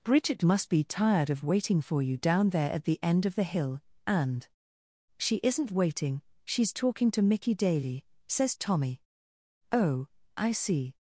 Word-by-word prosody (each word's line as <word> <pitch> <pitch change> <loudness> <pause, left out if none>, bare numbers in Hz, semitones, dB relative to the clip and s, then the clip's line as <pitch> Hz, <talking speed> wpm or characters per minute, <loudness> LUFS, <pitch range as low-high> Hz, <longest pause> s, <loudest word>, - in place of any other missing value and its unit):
Bridget 275 - +2
must 190 +3 +4
be 160 -3 +3
tired 180 -2 +2
of 145 0 -2
waiting 185 +3 +2
for 145 0 -1
you 130 -1 -1
down 170 +9 +3
there 155 -5 0
at 165 -1 -5
the 160 -1 0
end 175 +3 +3
of 190 - -4
the 210 - +2
hill, 150 -7 -3 0.3
and" 130 -11 -1 0.7
"She 220 - +1
isn't 255 0 +1
waiting, 155 -6 -1 0.2
she's 230 -6 0
talking 245 -2 +1
to 215 0 0
Mickey 210 +3 +3
Daly," 150 -10 -1 0.2
says 265 -2 +1
Tommy. 140 -10 -1 0.7
"Oh, 150 - +1 0.3
I 225 +2 0
see. 145 - -1
180 Hz, 160 wpm, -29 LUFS, 145-210 Hz, 0.7 s, must